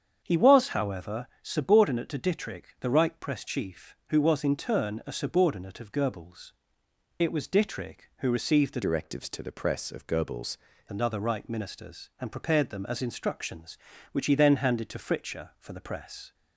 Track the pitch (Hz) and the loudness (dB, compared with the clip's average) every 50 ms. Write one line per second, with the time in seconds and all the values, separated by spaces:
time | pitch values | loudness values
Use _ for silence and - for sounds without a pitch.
0 | _ _ _ _ _ - 175 160 202 262 285 262 - - - 107 104 101 98 92 | _ _ _ _ _ 0 2 6 8 8 8 8 6 2 -2 -2 -2 -2 -4 -6
1 | - 107 104 117 123 _ _ _ _ - - 151 135 - 202 220 208 160 127 117 | -6 -6 -6 -6 -8 _ _ _ _ -4 -4 -4 4 6 6 6 6 6 2 -2
2 | - - - 131 - 185 170 - - 120 98 87 _ - _ _ - 127 120 151 | -4 -4 -8 -4 -2 -2 -4 -2 -8 -10 -10 -12 _ -20 _ _ -2 2 4 4
3 | 165 156 - _ - - 127 - - - - 143 107 95 90 - - - - _ | 4 2 -2 _ -8 -8 -8 -8 -8 -6 -4 -4 -4 -6 -10 -16 -20 -20 -20 _
4 | _ _ 156 151 143 160 156 139 - 139 143 143 - - 233 170 113 104 104 113 | _ _ 0 2 4 4 2 2 2 0 0 0 -2 -2 0 0 0 -2 -4 -6
5 | - - - - - - - 175 185 160 113 92 90 95 - - 117 104 - 143 | -8 -8 -6 -6 -6 0 2 2 2 2 0 -4 -10 -12 -12 -14 -14 -6 -2 0
6 | 143 131 98 95 82 87 - - - - _ _ _ _ _ _ _ _ _ _ | 0 0 -2 -6 -16 -16 -18 -20 -20 -20 _ _ _ _ _ _ _ _ _ _
7 | _ _ _ _ 170 - - 156 - - - 202 214 - - - 90 87 87 - | _ _ _ _ -2 0 0 -4 -4 2 2 2 2 2 -4 -10 -10 -10 -12 -18
8 | - _ _ _ - 127 120 117 - - 156 151 143 131 - 123 104 87 80 80 | -20 _ _ _ 0 2 2 2 2 4 4 4 4 2 0 -2 0 2 0 0
9 | - _ - 65 - - - - 58 - - - - 85 73 - - - - - | -2 _ -10 -8 -8 -8 -10 -8 -10 -10 -12 -2 0 0 0 0 -4 -8 -10 -10
10 | - - 82 82 80 - 65 60 57 - - _ _ _ _ _ _ - 101 104 | -4 0 0 0 0 0 -4 -6 -6 -8 -8 _ _ _ _ _ _ -10 -4 -2
11 | 120 117 110 104 104 117 110 107 - - 117 113 104 92 - - - 85 82 - | -2 -2 -2 -2 -2 -2 -2 -4 -4 -6 -4 -4 -4 -6 -8 -14 -14 -14 -14 -16
12 | - _ _ _ 131 113 - 127 - - 160 151 139 113 - 98 98 - 123 - | -18 _ _ _ -10 -10 -8 -8 -2 0 2 2 2 0 -4 -8 -6 -6 -4 -4
13 | 135 120 - - - 98 - _ - - 92 82 82 - - _ _ - - - | -4 -6 -6 -4 -6 -6 -6 _ -10 -10 -10 -12 -14 -16 -20 _ _ -20 -20 -20
14 | - _ _ 143 - - 143 127 151 147 143 120 127 127 120 113 113 _ - 113 | -20 _ _ -2 2 2 4 6 6 6 6 4 4 0 0 0 -4 _ -8 -12
15 | - - 175 - - - - 80 76 - _ _ - - 95 90 _ - 98 78 | -2 -2 -2 -2 -2 -10 -12 -10 -14 -14 _ _ -14 -12 -12 -12 _ -8 -8 -8
16 | 73 - - - - - _ _ _ _ _ | -8 -14 -18 -18 -18 -20 _ _ _ _ _